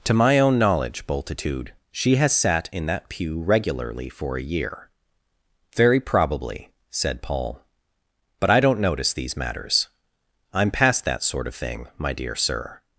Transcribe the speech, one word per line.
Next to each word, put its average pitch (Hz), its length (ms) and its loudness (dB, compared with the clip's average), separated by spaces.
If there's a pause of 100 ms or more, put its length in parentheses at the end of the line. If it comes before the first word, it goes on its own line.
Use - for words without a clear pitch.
"To - 80 2
my 123 260 6
own 135 180 4
knowledge, 87 480 2
Bultitude, 69 680 -6 (180)
she - 240 2
has 139 200 2
sat 82 360 0
in 82 160 -4
that - 220 -4
pew 82 320 -6
regularly 65 680 0
for 67 280 -6
a 64 60 -6
year." 78 460 -6 (880)
"Very 120 240 6
probably," 73 720 0 (180)
said 65 320 -4
Paul, 62 400 -6 (800)
"but 95 100 2
I 110 100 6
don't 131 200 4
notice 80 340 0
these 64 240 -6
matters. - 520 -2 (640)
I'm 101 180 2
past 131 340 2
that 62 180 -4
sort 62 240 -4
of 60 80 -10
thing, 60 340 -8 (100)
my 71 160 -4
dear 60 220 -6
sir." - 440 -4 (180)